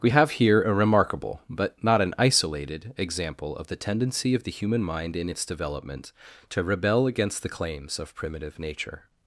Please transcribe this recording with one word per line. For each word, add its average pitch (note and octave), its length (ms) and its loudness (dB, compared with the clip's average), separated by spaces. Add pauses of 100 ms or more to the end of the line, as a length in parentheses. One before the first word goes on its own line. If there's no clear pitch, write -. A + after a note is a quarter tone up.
We B2+ 80 4
have D3 240 6
here A2 300 6
a G#2+ 120 2
remarkable, G2 760 2
but - 320 -2
not A2 180 4
an F2+ 200 2
isolated, D#2 760 0
example D#2+ 580 -4
of E2+ 100 -10
the F#2 100 -6
tendency B2+ 600 0
of A#2 80 -2
the - 80 -6
human G#2+ 320 -2
mind E2 320 -6
in F2 120 -4
its E2+ 160 -6
development D2 680 -8 (380)
to F#2+ 120 -2
rebel G#2 460 2
against G#2+ 340 -2
the - 60 -6
claims D2+ 500 -6
of D#2 160 -10
primitive D#2 460 -8
nature. - 480 -10 (180)